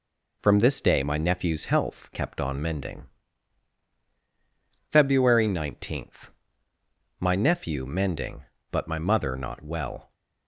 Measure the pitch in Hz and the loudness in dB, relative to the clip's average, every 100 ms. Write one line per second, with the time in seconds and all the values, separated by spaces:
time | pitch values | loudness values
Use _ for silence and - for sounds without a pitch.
0 | _ _ _ _ 104 101 120 - 95 76 | _ _ _ _ 4 6 4 4 2 2
1 | 69 76 82 90 85 78 - 151 - - | 2 0 0 0 0 -2 0 0 0 -8
2 | - - 73 - 67 69 80 78 57 50 | -14 -6 -6 -4 -4 -2 -4 -4 -6 -12
3 | - _ _ _ _ _ _ _ _ _ | -16 _ _ _ _ _ _ _ _ _
4 | _ _ _ _ _ _ _ _ _ 156 | _ _ _ _ _ _ _ _ _ 2
5 | 139 135 127 117 110 90 73 60 - 73 | 4 4 4 4 4 0 -4 -6 -8 -8
6 | - - - _ _ _ _ _ _ _ | -8 -20 -20 _ _ _ _ _ _ _
7 | _ _ 92 92 127 180 - 73 64 85 | _ _ 0 2 0 0 -4 -6 -4 -2
8 | 98 80 58 53 - _ _ 82 - 80 | -2 -2 -6 -10 -18 _ _ -6 -4 -4
9 | 85 113 67 65 62 - 76 80 64 50 | 0 0 -2 -6 -8 -10 -8 -6 -6 -8
10 | - _ _ _ | -16 _ _ _